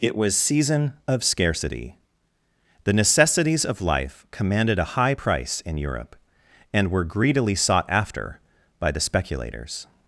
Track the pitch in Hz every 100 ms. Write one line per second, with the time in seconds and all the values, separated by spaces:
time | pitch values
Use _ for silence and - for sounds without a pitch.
0 | 123 107 104 95 - 147 143 147 147 -
1 | - 131 - - 87 80 76 58 60 -
2 | _ _ _ _ _ _ _ _ - 147
3 | 107 - 160 - 156 160 - 104 90 69
4 | 65 - _ - 95 104 113 98 82 -
5 | 127 139 - 78 60 - - 78 73 60
6 | 58 - _ _ _ - _ 104 95 92
7 | 82 101 131 143 110 95 - 92 - 98
8 | 104 - 52 - _ _ _ _ 80 76
9 | - 95 - 71 57 57 57 - - _